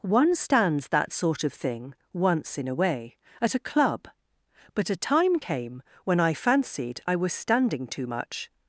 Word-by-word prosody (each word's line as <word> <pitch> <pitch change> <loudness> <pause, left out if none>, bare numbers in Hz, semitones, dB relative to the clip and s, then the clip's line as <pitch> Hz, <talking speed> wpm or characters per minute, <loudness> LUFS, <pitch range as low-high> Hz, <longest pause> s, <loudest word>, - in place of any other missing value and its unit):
One 240 - +4
stands 205 - +2
that 150 -3 +1
sort 160 -4 -1
of 150 - -1
thing 125 +1 -6 0.2
once 175 -5 0
in 140 -2 -4
a 130 - -3
way 130 -8 -1 0.2
at 230 +1 +1
a 255 - +1
club, 290 +4 +1 0.7
but 210 -1 -1
a 200 - +1
time 335 - +3
came 125 - -6 0.2
when 180 -2 +3
I 165 -1 +3
fancied 150 - 0
I 180 0 +1
was 180 -1 -1
standing 230 - +1
too 125 +1 -6
much. 120 0 -6
175 Hz, 175 wpm, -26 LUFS, -, 0.7 s, One